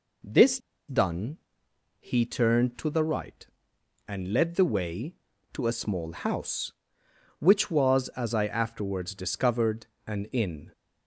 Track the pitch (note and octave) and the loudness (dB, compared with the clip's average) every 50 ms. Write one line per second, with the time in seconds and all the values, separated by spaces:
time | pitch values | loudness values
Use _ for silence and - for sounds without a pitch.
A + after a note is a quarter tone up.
0 | _ _ _ _ - G2 A2 D3 B3 C4+ - - _ _ _ _ _ - C3 A#2+ | _ _ _ _ -16 2 6 6 6 6 6 -6 _ _ _ _ _ -2 0 2
1 | G2+ F2+ E2 E2+ G2+ C3 D#3+ - _ _ _ _ _ _ _ _ _ _ _ _ | 2 2 0 -2 -4 -6 -8 -10 _ _ _ _ _ _ _ _ _ _ _ _
2 | _ - - A#2+ A#2+ A#2+ - - A#2+ A2+ A#2 A#2+ B2 B2 A#2+ - - D3+ D3 D#3+ | _ 0 0 0 0 0 0 0 2 2 4 4 2 0 -2 -4 -6 -2 -2 0
3 | D#3 D#3+ D3 F#2 D2 - _ _ - _ _ _ _ _ _ _ _ _ _ _ | -2 0 -2 -4 -6 -10 _ _ -20 _ _ _ _ _ _ _ _ _ _ _
4 | _ - G2+ G2 F#2 F#2 G#2 B2 E3+ E3+ E3+ - F#3 D3+ A2 G2 F2+ E2+ E2 F#2+ | _ -8 -6 -6 -4 0 2 2 2 2 2 2 2 2 2 0 0 -2 -4 -6
5 | B2 F3 - _ _ _ _ _ _ _ - - B2+ A#2 A#2 - - A2 G2 F2+ | -6 -8 -10 _ _ _ _ _ _ _ -6 -2 -2 -2 -2 -2 -2 -2 -2 -2
6 | E2 D#2+ E2 - - A3 F#3+ G2 - - - - - - _ _ _ _ _ _ | -4 -6 -8 -4 -4 -2 -2 -2 -4 -6 -8 -8 -8 -10 _ _ _ _ _ _
7 | _ _ _ _ _ _ _ _ C#3 E3 G#3+ G#3+ - - E3 D3+ C3+ C3 C3 C3+ | _ _ _ _ _ _ _ _ 4 4 4 4 2 0 2 2 4 4 4 2
8 | B2 - - B2+ A#2+ G#2+ A#2 A2 G#2 G2+ F#2+ A2+ A2+ A2 - - G#2 G2 G2 F#2 | 0 -2 -6 -4 -4 0 0 0 0 0 0 -2 -2 -2 -4 -6 -4 -4 -2 -4
9 | F2 - - - F#2 - - - - B2 A2+ A#2+ A2+ A2+ A2 A2+ - _ _ _ | -4 -6 -8 -8 -8 -8 -4 0 0 0 2 2 0 0 0 -4 -10 _ _ _
10 | _ - G#2+ G2+ G2+ G#2+ - B2+ G#2+ F2+ E2 D2 D2+ F2+ _ _ _ _ _ _ | _ -6 -4 -4 -4 -4 -2 -2 -2 -2 -4 -8 -12 -18 _ _ _ _ _ _
11 | _ | _